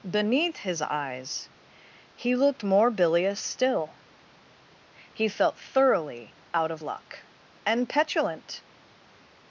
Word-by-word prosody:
Beneath 245 - +1
his 180 -5 -4
eyes 140 -3 -4 0.7
he 245 +1 0
looked 275 -1 +2
more 200 +4 +5
bilious 185 -1 +2
still. 255 -12 -1 1.1
He 220 -1 0
felt 205 - +1
thoroughly 155 - +1 0.2
out 165 -1 +1
of 160 -1 -9
luck, 150 - -10 0.4
and 235 +3 +1
petulant. 305 +2 -1
205 Hz, 100 wpm, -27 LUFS, 160-250 Hz, 1.1 s, more